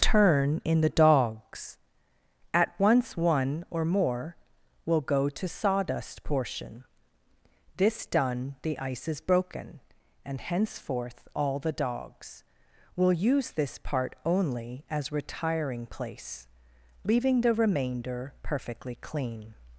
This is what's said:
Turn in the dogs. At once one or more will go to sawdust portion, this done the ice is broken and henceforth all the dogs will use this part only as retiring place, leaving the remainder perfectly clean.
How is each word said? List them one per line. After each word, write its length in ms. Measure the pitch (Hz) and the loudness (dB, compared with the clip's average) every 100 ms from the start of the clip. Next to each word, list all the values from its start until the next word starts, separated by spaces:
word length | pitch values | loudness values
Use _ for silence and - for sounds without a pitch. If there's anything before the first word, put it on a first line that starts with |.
Turn 580 | - 214 202 143 139 156 | 8 6 6 4 2 -2
in 160 | - 160 | 0 2
the 80 | 156 | 2
dogs. 880 | - 156 147 117 110 _ - - - _ _ _ _ _ _ - | 6 6 6 4 -4 _ -16 -16 -18 _ _ _ _ _ _ -2
At 200 | 175 - - | 0 0 2
once 380 | 202 240 - | 4 4 2
one 480 | - 170 147 131 151 170 | 0 2 2 0 -4 -6
or 160 | 165 | -4
more 500 | 160 196 147 123 151 - _ _ _ _ | 0 2 0 -2 -8 -14 _ _ _ _
will 140 | - 160 | 0 0
go 300 | 139 139 143 | 2 2 2
to 180 | - 180 | -2 -8
sawdust 760 | - 202 196 170 131 - - | -2 0 0 -2 -4 -8 -8
portion, 600 | - 143 - - 117 117 - _ _ _ _ _ _ _ _ - | -2 -2 -2 -8 -12 -14 -20 _ _ _ _ _ _ _ _ 0
this 280 | 202 - | 0 0
done 500 | - 160 131 123 131 139 | -2 0 0 -2 -6 -6
the 140 | 160 147 | -6 -4
ice 280 | 135 127 - | -6 -6 -6
is 140 | 151 | -6
broken 580 | - 180 185 127 90 - _ _ _ _ | 2 2 2 -10 -12 -18 _ _ _ _
and 160 | 143 135 | -10 -8
henceforth 800 | - 175 214 - - 127 123 - - | -4 -2 -2 -4 -6 -6 -6 -12 -10
all 240 | - 143 139 | -4 -2 -2
the 120 | 160 | -4
dogs 720 | 147 131 - - - - - _ _ _ _ _ - | -2 -4 -4 -10 -16 -20 -20 _ _ _ _ _ 0
will 180 | 180 | 2
use 380 | 170 208 277 - | 4 2 2 0
this 260 | - 147 - | -4 -4 -4
part 380 | - 135 127 - 160 | -2 0 -2 -4 0
only 580 | 185 170 123 117 127 - | 0 0 -2 -6 -12 -6
as 220 | 151 139 | -6 -2
retiring 760 | 147 - - 160 165 147 120 117 | -6 -6 -6 -2 -2 -2 -4 -8
place, 640 | - 117 - - - - - - - - - | -8 -8 -8 -14 -16 -18 -20 -20 -20 -20 -8
leaving 380 | 190 233 262 254 | 0 2 4 4
the 120 | 233 | 2
remainder 800 | 220 220 160 127 123 127 123 135 - | 2 2 2 0 -2 -4 -6 -6 -6
perfectly 540 | - 139 - 113 127 120 | -2 -2 -4 -8 -8 -10
clean. 580 | - 151 123 113 107 110 - | -6 -4 -4 -6 -12 -18 -20